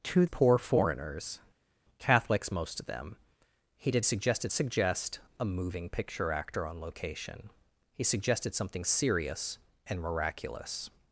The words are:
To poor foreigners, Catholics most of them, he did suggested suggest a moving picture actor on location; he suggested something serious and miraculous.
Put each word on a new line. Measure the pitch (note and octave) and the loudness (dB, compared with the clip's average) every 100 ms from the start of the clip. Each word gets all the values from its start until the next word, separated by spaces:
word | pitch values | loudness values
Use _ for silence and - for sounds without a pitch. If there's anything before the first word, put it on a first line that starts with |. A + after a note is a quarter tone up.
To | - F3+ | 4 4
poor | F3+ - B2+ B2 | 4 6 6 6
foreigners, | - A#2+ F#2+ B1+ D#2 D2 - - - _ _ _ _ _ | 6 4 4 0 -6 -8 -10 -14 -18 _ _ _ _ _
Catholics | - A#2+ - G#2+ - | 4 4 6 0 2
most | F2+ D#2+ - | -4 -4 -6
of | |
them, | - A#1+ C#2+ - _ _ _ _ _ | -8 -8 -10 -14 _ _ _ _ _
he | _ C#3 | _ 0
did | B2 | 2
suggested | - G#2+ B2 A2+ A2 | 2 2 2 0 -2
suggest | - C#3 A2 F#2 F2+ - - - - | -2 0 2 2 0 -4 -10 -16 -6
a | A2 | -2
moving | F2+ F2+ F2+ F2 | -2 -2 -4 -4
picture | - - - E2+ | -4 -6 -2 0
actor | D2+ D#2 F#2+ D#2+ | 0 -2 -6 -6
on | E2 | -6
location; | D#2+ - E2 D2+ - - G#2 _ _ _ _ | -10 -6 -8 -6 -10 -12 -16 _ _ _ _
he | - | -4
suggested | B2 G2 A2 A#2 - | -2 0 0 0 -2
something | - G2 F2+ | -4 -4 -4
serious | F2 - C#3 F2+ D2 - - - _ _ - | -2 2 2 2 0 -6 -8 -10 _ _ -6
and | F#2 | -4
miraculous. | E2 E2 D#2 - - - - - - _ _ | -2 0 -2 -2 -8 -8 -10 -10 -12 _ _